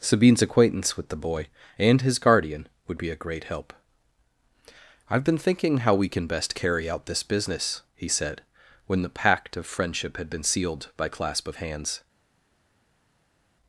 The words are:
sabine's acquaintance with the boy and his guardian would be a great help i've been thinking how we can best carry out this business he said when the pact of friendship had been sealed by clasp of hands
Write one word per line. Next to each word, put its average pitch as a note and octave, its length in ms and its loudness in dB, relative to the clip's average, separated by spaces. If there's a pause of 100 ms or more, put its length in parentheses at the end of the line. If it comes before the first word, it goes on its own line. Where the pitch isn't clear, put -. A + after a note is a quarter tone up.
sabine's A#2 380 6
acquaintance A2 560 2
with - 120 -10
the - 60 -6
boy D#2 300 -4 (320)
and A#2 240 6
his B2+ 180 0
guardian D#2 480 4 (200)
would F2 100 -6
be E2+ 140 -6
a D#2 60 -8
great E2 260 -8
help D2+ 300 -10 (1400)
i've B2 160 0
been E3 120 2
thinking E3 420 0
how A#2 140 4
we G2 140 4
can F2 180 -4
best D#2+ 300 -4
carry E2+ 340 -2
out D#2+ 180 -6
this - 180 -6
business G2+ 580 -4 (140)
he F2+ 100 -8
said D2+ 360 -4 (440)
when F#2 160 0
the F2 60 -4
pact - 480 0
of E2+ 100 -8
friendship E2+ 500 -6
had E2 120 -8
been D#2+ 160 -8
sealed E2+ 500 -2
by D#2+ 140 -4
clasp - 400 -6
of D#2 80 -12
hands D#2 480 -8 (1700)